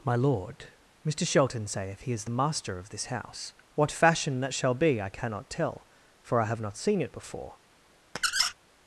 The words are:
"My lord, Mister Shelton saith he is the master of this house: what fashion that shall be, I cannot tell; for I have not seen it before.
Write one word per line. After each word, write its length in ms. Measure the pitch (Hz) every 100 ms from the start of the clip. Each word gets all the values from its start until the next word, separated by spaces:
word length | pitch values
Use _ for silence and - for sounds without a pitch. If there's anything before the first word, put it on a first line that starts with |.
"My 120 | 131
lord, 560 | 120 139 117 110 - - - _ _
Mister 220 | 156 -
Shelton 420 | 170 170 131 123
saith 380 | 104 107 95 98
he 100 | -
is 100 | 117
the 80 | 110
master 500 | 120 143 147 - 92
of 120 | 92
this 160 | 101 -
house: 480 | 123 - - - - _ -
what 140 | 147
fashion 520 | - 170 165 - 127
that 100 | 135
shall 220 | - 139
be, 260 | 123 160 113
I 80 | 98
cannot 400 | - 120 101 -
tell; 400 | - 143 - - - _ _
for 180 | - 120
I 60 |
have 160 | 110 113
not 160 | 107 -
seen 240 | - 208
it 140 | 127
before. 460 | - - - 67 - _ _ _ _ _ - 1077 1077 1077 - _ _